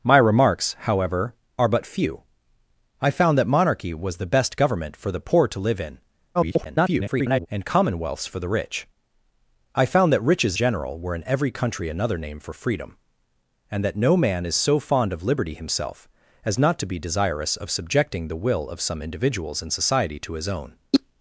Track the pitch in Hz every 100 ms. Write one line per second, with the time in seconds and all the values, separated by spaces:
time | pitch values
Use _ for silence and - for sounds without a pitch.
0 | 120 139 110 110 131 85 - - - 98
1 | 92 90 117 _ _ - 120 110 - -
2 | 147 67 _ _ _ _ _ _ _ _
3 | 139 - 170 143 110 147 180 113 90 80
4 | 95 87 90 135 123 - 139 98 78 -
5 | 104 87 - 170 127 101 101 98 78 65
6 | _ _ _ 180 170 - - - 185 143
7 | - - 127 127 110 104 - 180 202 85
8 | 80 73 - 92 87 104 - - - _
9 | _ _ _ _ _ _ _ - 131 180
10 | 180 120 117 180 110 87 123 95 65 78
11 | 87 85 80 135 139 - 120 - 82 78
12 | 113 87 76 76 - 76 127 92 65 -
13 | _ _ _ _ _ _ _ 101 98 101
14 | 120 180 123 90 87 - - 147 - 135
15 | 107 87 95 147 90 73 76 - 71 -
16 | - _ _ _ 110 104 147 170 92 90
17 | 85 92 98 76 76 - - - 82 139
18 | 151 87 80 82 113 95 73 82 - 80
19 | 80 80 127 104 78 73 82 - - 131
20 | 90 73 - 80 87 90 71 - _ -
21 | _ _